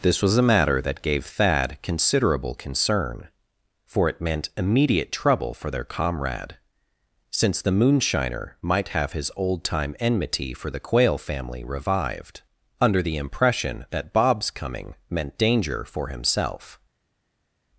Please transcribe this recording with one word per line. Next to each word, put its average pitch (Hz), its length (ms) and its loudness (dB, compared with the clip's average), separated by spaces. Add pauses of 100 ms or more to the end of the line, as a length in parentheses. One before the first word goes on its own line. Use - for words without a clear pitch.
This 90 220 2
was 98 120 4
a 120 60 6
matter 80 400 4
that 71 220 -4
gave 73 220 0
Thad 78 580 0
considerable 80 720 0
concern, 67 720 -2 (580)
for 90 240 2
it - 120 -6
meant 78 360 -2
immediate 104 540 2
trouble 78 420 0
for 76 160 -6
their 64 140 -4
comrade; 67 760 -4 (720)
since - 320 0
the - 80 0
moonshiner 92 960 2
might 90 340 0
have 76 160 0
his 73 240 -4
old 92 260 0
time 73 380 -2
enmity 85 540 -2
for - 160 -8
the 67 100 -6
Quail 113 380 2
family 64 480 -6
revived, 69 760 -4 (400)
under 98 220 4
the 80 160 0
impression 69 720 -2
that 78 240 -6
Bob's 113 360 2
coming 52 460 -8 (140)
meant 78 260 -4
danger 92 480 2
for 69 240 -6
himself. 62 720 -4 (1000)